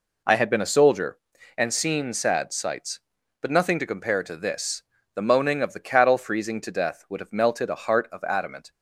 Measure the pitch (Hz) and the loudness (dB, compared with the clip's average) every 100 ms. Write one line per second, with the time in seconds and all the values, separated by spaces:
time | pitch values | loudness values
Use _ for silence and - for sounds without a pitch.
0 | _ _ - 110 113 113 95 143 143 101 | _ _ 2 2 4 0 2 6 6 4
1 | 76 - _ _ - - 117 - 160 151 | -4 -8 _ _ -14 -4 -2 0 -2 -2
2 | 135 110 120 85 71 - 92 65 - - | -4 -2 0 0 -2 -6 -6 -6 -10 -12
3 | _ _ _ _ 135 160 180 165 135 95 | _ _ _ _ 0 0 2 -2 -4 -6
4 | 117 98 90 80 98 - - - _ _ | -2 -2 -2 -6 -6 -4 -8 -8 _ _
5 | _ - 110 127 143 147 120 - - 131 | _ -4 2 2 2 -2 -4 -6 2 4
6 | 123 127 - 107 107 110 - 95 82 - | 6 4 0 -4 -2 -6 -6 -2 -4 -4
7 | _ 95 92 104 117 117 117 - - 113 | _ -10 -6 0 0 2 -6 -4 0 0
8 | - - - 98 85 67 - _ | 0 -8 -4 -2 -4 -14 -20 _